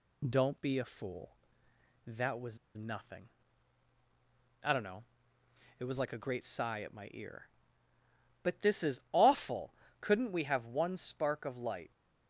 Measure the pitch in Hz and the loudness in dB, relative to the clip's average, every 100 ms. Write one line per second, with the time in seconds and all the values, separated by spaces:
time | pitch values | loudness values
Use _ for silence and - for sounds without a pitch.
0 | _ _ 139 131 135 - 143 131 120 - | _ _ 2 4 4 2 0 0 -2 -8
1 | 101 87 - _ _ _ _ _ _ _ | -8 -8 -12 _ _ _ _ _ _ _
2 | - 113 123 120 123 107 _ 110 110 104 | -12 -2 -2 -2 -8 -10 _ -10 -6 -6
3 | - 92 101 _ _ _ _ _ _ _ | -8 -18 -18 _ _ _ _ _ _ _
4 | _ _ _ _ _ _ - 135 98 92 | _ _ _ _ _ _ 0 0 0 -12
5 | - _ _ _ _ - - - 127 131 | -16 _ _ _ _ -20 -20 -8 -6 -2
6 | 127 117 135 123 - - 117 107 95 107 | -2 -4 -4 -4 -4 -2 -2 -2 -6 -10
7 | 101 - 104 - - _ _ _ _ _ | -12 -10 -10 -12 -18 _ _ _ _ _
8 | _ _ _ _ 175 175 208 202 156 127 | _ _ _ _ -2 2 2 4 0 0
9 | _ 165 233 285 - 107 76 - - _ | _ 8 8 8 -2 -4 -6 -14 -20 _
10 | - 208 247 175 143 135 117 127 175 185 | 2 2 4 -2 0 0 0 0 0 0
11 | - - 147 151 143 123 120 95 - _ | -4 0 0 0 -4 -4 -4 -4 -10 _
12 | _ _ | _ _